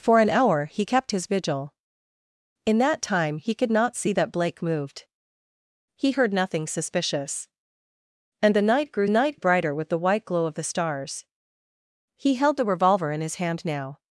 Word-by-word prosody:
For 230 -1 +6
an 215 -1 +5
hour 215 - +3
he 205 +8 -3
kept 255 +5 +1
his 190 -5 -3
vigil. 155 -8 -3 0.9
In 220 0 +3
that 305 +5 +2
time 165 -6 0
he 225 +6 -3
could 250 +2 -1
not 225 +2 +2
see 200 +2 0
that 195 - 0
Blake 175 0 -3
moved. 155 -4 -4 0.9
He 275 -2 +1
heard 250 -5 +2
nothing 180 -5 -1
suspicious. 160 -3 -3 0.9
And 210 0 +5
the 210 - +5
night 255 +8 +2
grew 200 -2 +1
night 245 +8 +2
brighter 180 - +2
with 155 +2 -6
the 170 - 0
white 190 +5 +1
glow 170 -2 -1
of 155 - -7
the 165 - -7
stars. 155 -5 -4 0.9
He 275 -2 +1
held 285 +2 +3
the 260 - +1
revolver 185 -5 +2
in 155 - -4
his 160 0 -4
hand 170 -2 -4
now. 140 -4 -6
185 Hz, 180 wpm, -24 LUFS, 160-225 Hz, 0.9 s, For